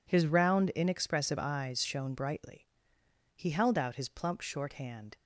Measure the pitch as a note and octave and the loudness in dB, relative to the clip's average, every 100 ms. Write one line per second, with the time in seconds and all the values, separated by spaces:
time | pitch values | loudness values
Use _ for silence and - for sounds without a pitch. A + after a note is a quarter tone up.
0 | - F3+ D#3 E3+ F3+ G3 F#3+ - F3 F3 | 4 4 6 6 6 6 4 2 0 0
1 | - D#3 C#3+ D3 C#3+ C#3+ C3 B2+ - C#3 | 0 0 0 -2 -2 -4 -4 -4 -4 -2
2 | C3+ C3 C#3 D3+ - - _ _ _ _ | -4 -4 -4 -4 -10 -18 _ _ _ _
3 | _ _ _ - F3+ D#3 A#3+ F#3+ B2+ C3 | _ _ _ -6 -4 2 2 4 0 -4
4 | B2+ - - F3 - D3 C#3 - C3 A#2 | -8 -4 -4 -4 -6 -6 -6 -6 -10 -10
5 | G#2+ - | -14 -16